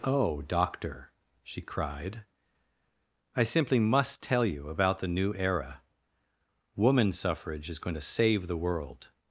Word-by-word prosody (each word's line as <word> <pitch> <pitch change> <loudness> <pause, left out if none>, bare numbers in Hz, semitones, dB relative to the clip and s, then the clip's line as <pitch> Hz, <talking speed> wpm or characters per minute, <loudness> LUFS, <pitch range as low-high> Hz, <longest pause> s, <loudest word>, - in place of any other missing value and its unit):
"Oh, 130 - +1
Doctor," 75 - -2 0.3
she - - -9
cried, 90 +10 -6 1.1
"I - - +4
simply 130 +1 +3
must 130 +5 +2
tell 125 -1 +2
you 75 -10 -2
about 95 +5 +2
the 95 - -4
New 95 +4 0
Era. 95 -8 -2 0.9
Woman 115 -1 +5
Suffrage 80 -4 -3
is 85 - -6
going 85 +2 -5
to 80 - -6
save 105 +4 +2
the 85 -1 -2
world." 85 -4 -5
95 Hz, 135 wpm, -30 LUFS, 80-115 Hz, 1.1 s, Woman